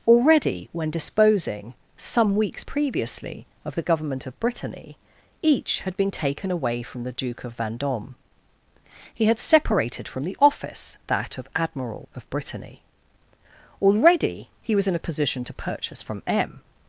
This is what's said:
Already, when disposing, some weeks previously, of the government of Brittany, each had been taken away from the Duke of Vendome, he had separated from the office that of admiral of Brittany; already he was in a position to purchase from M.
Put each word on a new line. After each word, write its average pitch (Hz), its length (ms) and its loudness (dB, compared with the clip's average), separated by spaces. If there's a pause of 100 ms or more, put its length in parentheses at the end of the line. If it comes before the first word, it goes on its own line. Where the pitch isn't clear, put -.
Already, 240 640 4
when 160 180 -2
disposing, 170 840 2 (200)
some 208 400 2
weeks 214 280 -2
previously, 135 840 -2 (180)
of 147 100 -8
the 165 80 -4
government 151 440 -2
of 127 120 -12
Brittany, - 580 -6 (440)
each - 400 0
had 185 160 -6
been 196 140 0
taken 156 400 -2
away 123 320 -2
from 120 200 -10
the 127 80 -4
Duke 123 320 -6
of 120 120 -10
Vendome, 120 600 -4 (1000)
he 220 120 0
had 220 140 2
separated 190 680 4
from 135 180 -6
the 185 140 -8
office - 680 0
that 110 300 -2
of 123 180 -10
admiral 127 600 -4
of - 140 -12
Brittany; - 520 -6 (1000)
already 202 680 4 (120)
he 220 140 0
was 196 140 2
in 175 60 0
a - 120 -4
position 139 380 -2
to - 80 -10
purchase - 480 -6
from 104 260 -8
M. 190 340 -2 (280)